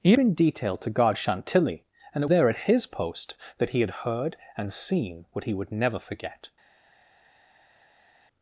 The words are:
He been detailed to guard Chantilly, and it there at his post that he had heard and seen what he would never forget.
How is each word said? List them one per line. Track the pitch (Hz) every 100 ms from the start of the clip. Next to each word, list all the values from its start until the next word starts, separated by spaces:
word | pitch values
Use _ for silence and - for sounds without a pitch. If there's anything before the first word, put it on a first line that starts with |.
He | 175
been | 254 247
detailed | 160 160 - 110 92
to | 117
guard | 107 117 101
Chantilly, | - 95 - 185 143 85 _ _ -
and | 143
it | 143
there | 175 123
at | 110 -
his | 240 -
post | - 85 - - - - _
that | 117
he | 123
had | 107 - 120
heard | 117 147 - - -
and | 101
seen | - - 185 101 85 87
what | 101
he | -
would | 98 98
never | 107 123 104
forget. | - 104 82 - - _ _ _ _ _ _ _ _ _ _ _ _ _ _ _ _ _ _ _